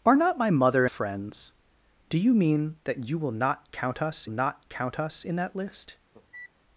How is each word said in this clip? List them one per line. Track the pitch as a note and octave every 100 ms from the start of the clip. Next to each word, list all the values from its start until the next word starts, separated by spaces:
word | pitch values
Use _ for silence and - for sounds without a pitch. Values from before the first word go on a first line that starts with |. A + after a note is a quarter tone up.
"Are | A3+
not | C#4 E4+ E4
my | A3
mother | D3 B2+ C3
friends? | B2+ - G#2 G2 G2+ - - _ _ _ _ _ _
Do | E3
you | A3
mean | A#3 D#3+ D3+ D3+ D#3
that | - C3+ A#2
you | E3
will | D3
not | A2 C3 D3 _
count | - B2+ B2+
us | D#3 - -
not | A2 C3+ - _
count | - B2+ -
us | D#3 -
in | F#3+ F3
that | F#3
list!" | F#3+ G3 - - - _ G#2+ _ B5 A#5+ _ _